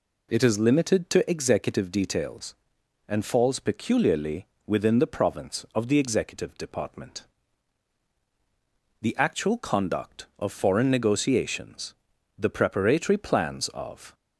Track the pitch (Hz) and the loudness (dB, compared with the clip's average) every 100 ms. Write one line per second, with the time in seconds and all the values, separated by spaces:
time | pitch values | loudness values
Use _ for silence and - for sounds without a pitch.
0 | _ _ _ 113 127 104 110 143 170 190 | _ _ _ 2 2 4 4 4 2 0
1 | 175 185 - 165 127 104 - 110 92 98 | 2 0 2 -2 2 2 2 -2 -2 -2
2 | 92 90 69 57 - _ _ _ _ _ | -2 -4 -6 -10 -18 _ _ _ _ _
3 | - 107 - 123 123 131 - - - 247 | -6 -4 0 2 2 0 -4 -4 -2 2
4 | 143 78 76 78 - _ - 104 107 117 | 2 2 -2 -8 -10 _ -2 0 4 4
5 | 156 - 90 76 67 - - 113 120 147 | 2 2 0 0 -12 -12 -6 -6 0 0
6 | 135 107 - - 82 - 82 - 76 - | 2 -2 -4 -10 -12 -10 -10 -8 -10 -12
7 | 71 - _ _ _ _ _ _ _ _ | -16 -18 _ _ _ _ _ _ _ _
8 | _ _ _ _ _ _ _ _ _ _ | _ _ _ _ _ _ _ _ _ _
9 | 113 - 151 - 190 233 - 101 92 71 | -4 0 0 0 -2 -2 -2 -2 0 -4
10 | - - - _ 101 - 104 98 135 127 | -8 -18 -20 _ -8 0 2 4 2 2
11 | 110 104 - 117 71 - 53 - - _ | 2 2 2 0 0 -8 -12 -14 -16 _
12 | _ _ _ - 101 - 98 101 98 160 | _ _ _ -6 -6 0 0 2 2 2
13 | - 101 - 117 78 69 - - - - | 0 -2 0 0 0 -6 -8 -8 -12 -14
14 | - _ _ | -20 _ _